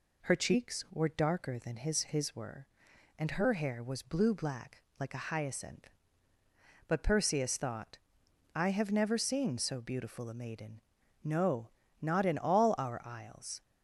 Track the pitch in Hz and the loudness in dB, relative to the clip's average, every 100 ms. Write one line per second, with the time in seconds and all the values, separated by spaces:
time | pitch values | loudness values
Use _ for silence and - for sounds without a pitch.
0 | _ _ - 175 - 240 - - - - | _ _ 2 2 4 2 2 -10 -8 -2
1 | 160 - 156 175 - 120 120 117 147 151 | -2 2 2 2 -4 -6 -6 -6 -2 -2
2 | - 151 143 - 107 - 135 _ _ - | 0 -2 -2 -6 -12 -12 -20 _ _ -20
3 | _ - 156 - 220 196 147 120 120 131 | _ -4 -2 2 2 2 -2 -4 -6 -8
4 | - 165 220 202 151 127 - - _ _ | -4 2 4 4 -2 -4 -12 -20 _ _
5 | 135 131 - 160 143 - - - - _ | -8 -6 -4 -2 -2 -6 -10 -14 -20 _
6 | _ _ _ _ _ _ - - - 160 | _ _ _ _ _ _ -20 -20 -2 2
7 | - 214 - 147 127 - 131 113 - - | 4 4 4 0 0 0 -2 -4 -10 -18
8 | _ _ _ _ _ 156 185 196 202 208 | _ _ _ _ _ 0 2 2 2 2
9 | 214 226 - 269 247 120 - 131 117 127 | 2 2 0 0 0 0 -2 -4 -4 -6
10 | 113 - 117 117 120 110 110 110 _ _ | -6 -8 -8 -8 -10 -10 -12 -16 _ _
11 | _ _ 151 156 185 120 110 _ _ _ | _ _ -2 2 4 2 -4 _ _ _
12 | 156 180 196 151 151 196 226 202 131 117 | 0 2 2 2 4 6 6 2 -2 -6
13 | - 117 110 - - - _ _ | -10 -12 -14 -16 -12 -14 _ _